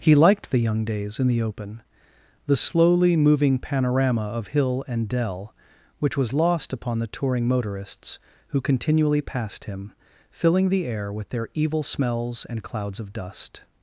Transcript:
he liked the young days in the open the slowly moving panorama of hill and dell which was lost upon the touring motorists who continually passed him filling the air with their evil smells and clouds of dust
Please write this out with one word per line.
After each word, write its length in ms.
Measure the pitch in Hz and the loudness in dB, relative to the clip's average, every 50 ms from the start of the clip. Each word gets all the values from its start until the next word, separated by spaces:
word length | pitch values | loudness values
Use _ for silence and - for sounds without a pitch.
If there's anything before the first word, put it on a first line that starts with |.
he 140 | - 156 151 | 6 6 6
liked 340 | 143 151 180 208 - - - | 8 8 6 4 2 -2 -2
the 80 | - | 0
young 260 | 123 117 113 107 110 110 | 0 2 2 0 0 -2
days 360 | 107 107 104 101 104 104 - | -2 -2 -2 -4 -6 -2 0
in 80 | 131 | 0
the 160 | 127 123 117 113 | 2 2 2 0
open 400 | 110 107 - 104 101 107 113 - _ _ _ _ _ _ _ _ _ _ _ _ | -2 -4 -6 -10 -10 -10 -14 -16 _ _ _ _ _ _ _ _ _ _ _ _
the 80 | - 143 | 0 0
slowly 600 | 127 - - - 165 165 175 175 175 180 180 175 | 0 0 0 2 4 4 4 4 4 4 4 4
moving 440 | 160 147 147 151 135 147 139 131 127 | 4 6 4 4 4 4 2 2 0
panorama 640 | - - 143 135 127 127 123 131 135 131 120 110 107 | -2 -4 -2 0 0 2 2 2 2 2 0 0 -2
of 240 | 104 107 117 104 | -4 -4 -6 -8
hill 400 | - - 147 135 127 127 131 - | -2 0 0 0 2 -2 -4 -4
and 220 | - 123 117 113 104 | -4 -2 -2 -2 -2
dell 440 | 127 123 120 104 92 92 101 - _ _ _ _ _ _ _ _ _ _ | -2 -2 -2 -2 -4 -6 -10 -14 _ _ _ _ _ _ _ _ _ _
which 180 | 147 143 - | -2 -2 0
was 140 | 143 131 110 127 | 0 -2 0 0
lost 380 | 147 165 175 175 156 - - | 2 2 2 2 0 -2 -6
upon 280 | - - - 131 117 113 | -8 -6 -4 -2 -2 -2
the 80 | 113 | -2
touring 420 | 113 - - 139 131 127 123 120 120 | -4 -4 -4 -2 0 0 2 2 2
motorists 680 | 127 127 113 104 98 98 98 - - _ - - - - _ _ _ _ _ | 2 0 0 -2 -6 -8 -8 -10 -14 _ -12 -14 -14 -14 _ _ _ _ _
who 140 | _ - 139 | _ -4 -2
continually 600 | - - 135 123 - 156 156 156 151 151 147 147 | 0 2 0 0 2 2 2 4 4 2 2 0
passed 440 | 143 - - 131 113 101 - - - | -2 -2 -6 -6 -6 -6 -8 -10 -10
him 260 | - 101 95 98 101 - _ _ _ _ _ _ _ | -8 -8 -8 -8 -12 -14 _ _ _ _ _ _ _
filling 380 | _ - - 165 170 190 190 185 | _ 0 2 2 4 4 2 2
the 160 | 190 190 160 | 0 0 -2
air 260 | 127 113 107 101 101 | -2 -4 -4 -4 -4
with 200 | 101 107 107 _ | -4 -6 -6 _
their 180 | - 117 117 - _ | -4 -4 -4 -4 _
evil 300 | 156 151 151 156 156 151 | -2 -2 0 0 -2 -2
smells 640 | - - - 131 123 120 117 120 120 120 - - - | -2 -2 -2 0 0 0 -2 -2 -4 -6 -8 -8 -6
and 140 | 117 113 - | -6 -6 -6
clouds 380 | - - 110 104 104 98 - | -6 -6 -4 -4 -4 -6 -6
of 100 | 107 98 | -10 -8
dust 520 | - - 92 87 - - - - - - - _ _ _ | -8 -10 -10 -10 -10 -12 -14 -14 -14 -18 -20 _ _ _